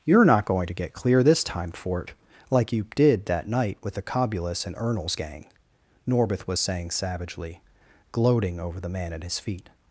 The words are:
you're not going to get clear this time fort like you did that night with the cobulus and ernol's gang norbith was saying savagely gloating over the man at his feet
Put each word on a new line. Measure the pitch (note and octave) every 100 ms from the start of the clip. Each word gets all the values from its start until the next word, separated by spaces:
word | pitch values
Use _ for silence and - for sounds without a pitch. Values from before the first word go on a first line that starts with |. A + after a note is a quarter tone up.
you're | - G#3
not | G3+ G#2+
going | - F#2+ F2
to |
get | F2 F2
clear | - B2 B2+
this | B2+ D#3+
time | - E2+ E2+
fort | - F2+ F2 - - _ _ _
like | C3 A2+
you | A2 G#2
did | - D3 G#2+ G2
that | F2 F#2+
night | B2 A2 -
with | G2
the | -
cobulus | - B2+ B2 G2 F2 E2+
and | G2
ernol's | - A#2 A2 D#2+
gang | - D#2 D2 - _ _ _ _ _ -
norbith | B2 A2 G2 -
was | F2+
saying | - F2+ E2+
savagely | - F#2+ F2 F2 - E2+ E2+ _ _ _ _ _
gloating | - A#2+ A#2+ F#2+ E2+
over | F2 F2+
the | F2+
man | F#2 E2+
at | E2
his | F2 -
feet | - F2+ - _ _